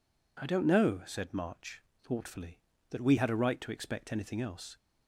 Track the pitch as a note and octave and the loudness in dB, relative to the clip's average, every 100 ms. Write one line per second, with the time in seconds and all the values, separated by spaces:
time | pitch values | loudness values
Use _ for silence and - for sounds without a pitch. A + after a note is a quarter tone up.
0 | _ _ _ - C#3 F#3 D#3+ F#3+ F#3 F2+ | _ _ _ -14 -2 2 6 6 6 2
1 | - - F#2 F#2+ E2+ - - - _ _ | -8 -8 -6 -4 -6 -10 -16 -18 _ _
2 | - A#2+ - - E2+ - _ _ _ - | -6 -6 -6 -12 -14 -16 _ _ _ -2
3 | A#2+ C3+ B2 A2+ B2 - - G#2+ - A2 | 4 4 4 2 0 -2 -8 -10 -8 -10
4 | - A2 G2+ G#2+ A#2+ F2+ - - _ _ | -6 -8 -6 -8 -8 -10 -16 -18 _ _